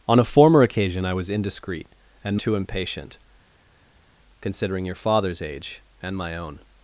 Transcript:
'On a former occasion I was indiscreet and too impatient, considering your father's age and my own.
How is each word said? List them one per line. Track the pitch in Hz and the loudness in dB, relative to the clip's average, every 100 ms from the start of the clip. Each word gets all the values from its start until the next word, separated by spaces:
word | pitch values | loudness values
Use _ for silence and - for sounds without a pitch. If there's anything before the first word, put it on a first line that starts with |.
| - | 4
'On | 117 | 4
a | |
former | 117 143 156 160 | 6 6 8 8
occasion | 123 - 98 90 | 6 2 -2 -2
I | 92 | -2
was | 92 90 | -2 -2
indiscreet | 104 101 - - 85 - _ _ _ | -4 -4 -8 -10 -10 -10 _ _ _
and | 101 104 | -6 -4
too | - | -2
impatient, | 104 95 95 90 - 65 - _ _ _ _ _ _ _ _ _ _ _ _ | -2 -4 -6 -6 -10 -14 -20 _ _ _ _ _ _ _ _ _ _ _ _
considering | 101 98 101 95 90 | -10 -6 -4 -4 -6
your | 90 | -4
father's | 110 110 95 85 | 0 2 0 -6
age | 78 71 - - _ _ | -8 -10 -14 -16 _ _
and | 92 95 | -10 -8
my | 85 82 | -8 -8
own. | 82 69 _ _ | -10 -14 _ _